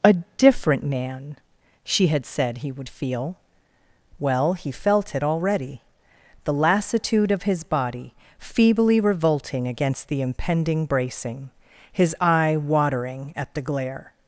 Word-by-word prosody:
"A 205 +1 +10 0.2
different 245 - +5
man," 135 +1 -5 0.5
she 190 - +3
had 150 -5 0
said 125 -4 -3
he 140 +2 -6
would 130 -1 -11
feel. 135 +7 -6 0.8
Well 140 +4 +1
he 165 -7 -7
felt 205 +6 +1
it 135 - -2
already 150 - -1 0.6
the 150 - -1
lassitude 205 +6 +2
of 195 -3 0
his 190 -5 -1
body 125 -6 -3 0.2
feebly 225 -1 +4
revolting 160 - 0
against 135 +2 -3
the 145 -3 -2
impending 160 +4 -1
bracing, 130 -1 -4 0.4
his 175 -4 +2
eye 160 -2 +4
watering 145 -2 -1
at 145 0 -7
the 150 - -3
glare. 135 -2 -6
150 Hz, 130 wpm, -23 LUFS, 130-180 Hz, 0.8 s, A